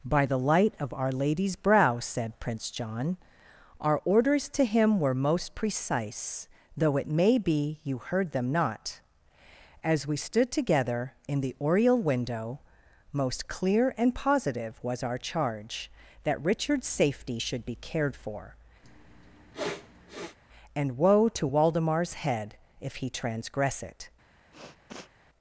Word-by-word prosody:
"By 140 +2 +4
the 135 -1 0
light 165 +11 +4
of 145 -4 -5
Our 130 0 -2
Lady's 155 +8 0
brow," 195 - +5
said 115 -1 -5
Prince 115 -3 -6
John, 120 +9 -4 0.6
"our 150 -1 +1
orders 270 +9 +4
to 280 - +3
him 220 -2 +4
were 135 -5 +2
most 145 +7 0
precise, 125 - -3 0.3
though 155 -3 +2
it 140 - -2
may 180 +11 +5
be 155 -7 -1
you 135 -4 -4
heard 185 +5 -2
them 130 -2 -2
not, 155 -9 -1 0.8
as 160 -3 +1
we 150 -1 -1
stood 240 - +1
together 130 - 0
in 140 0 -1
the 130 -2 -4
oriel 210 +12 +4
window, 125 - -2 0.5
Most 135 -3 -2
clear 215 +8 +2
and 240 +3 +2
positive 140 - -1
was 125 0 -4
our 125 0 -3
charge 120 -6 -4 0.3
that - - -1
Richard's 245 - 0
safety 130 -4 0
should 115 +1 -4
be 120 - -7
cared 145 0 -3
for, 105 -1 -12 2.2
and 140 -4 -3
woe 205 +7 +7
to 185 -7 -2
Waldemar's 160 +3 +2
head 115 -7 -4 0.2
if 135 - -9
he 130 - -5
transgress 120 +3 -3
it!" - - -14
145 Hz, 130 wpm, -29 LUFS, 125-185 Hz, 2.2 s, woe